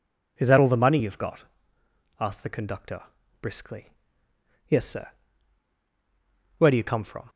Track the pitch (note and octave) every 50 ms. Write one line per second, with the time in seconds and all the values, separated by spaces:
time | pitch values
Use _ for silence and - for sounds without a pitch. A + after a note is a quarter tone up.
0 | _ _ _ _ _ _ _ _ C3+ A#2+ C3+ C3+ C#3 B2+ B2+ A#2 B2 C3+ D#3 D3
1 | A2+ G2 - - G2 F2+ - - - _ _ _ _ _ _ _ _ _ _ _
2 | _ _ _ _ A2+ G2+ G2 - - A2 - - A2 G2 G2+ - _ - G2 F2
3 | - _ _ _ _ _ _ _ - A2 - - - - A2+ G#2 - - _ _
4 | _ _ _ _ _ _ _ _ _ _ _ _ _ _ D#3 - - - - -
5 | - - _ _ _ _ _ _ _ _ _ _ _ _ _ _ _ _ _ _
6 | _ _ _ _ _ _ _ _ _ _ _ _ E3 D3+ C3 A#2 G#2+ - A#2+ A2
7 | G2+ - - - - - _